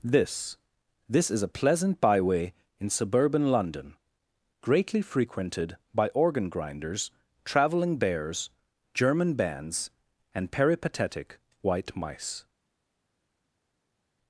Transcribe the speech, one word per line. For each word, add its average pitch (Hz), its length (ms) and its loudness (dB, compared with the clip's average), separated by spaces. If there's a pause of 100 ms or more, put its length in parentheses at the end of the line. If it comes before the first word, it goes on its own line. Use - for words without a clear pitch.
This - 540 2 (500)
this - 220 2
is 107 140 0
a 92 100 -6
pleasant 165 480 2
byway 92 520 4 (260)
in 101 100 -4
suburban 139 600 2
London, 78 460 -2 (640)
greatly 180 420 2
frequented 90 720 -2 (160)
by 107 160 2
organ 143 400 0
grinders, 78 640 -6 (320)
travelling 165 540 2
bears, 85 520 -2 (460)
German 156 400 2
bands, 80 560 -4 (420)
and 92 200 -6
peripatetic 139 840 -2 (240)
white 92 340 -2
mice. - 480 -10 (1800)